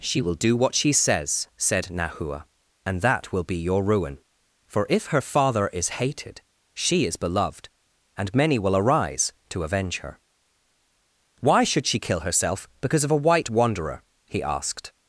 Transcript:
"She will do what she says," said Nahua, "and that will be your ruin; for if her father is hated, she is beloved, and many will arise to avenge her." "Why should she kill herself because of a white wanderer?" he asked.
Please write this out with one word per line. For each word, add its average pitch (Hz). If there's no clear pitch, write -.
"She -
will 87
do 113
what 123
she -
says," -
said -
Nahua, 82
"and 92
that 120
will 92
be 87
your 90
ruin; 95
for -
if 196
her 143
father 123
is -
hated, 131
she 170
is 85
beloved, 90
and 98
many 143
will 95
arise 101
to 90
avenge 92
her." -
"Why 180
should 160
she -
kill 87
herself 90
because 151
of 143
a 147
white 165
wanderer?" 104
he 98
asked. -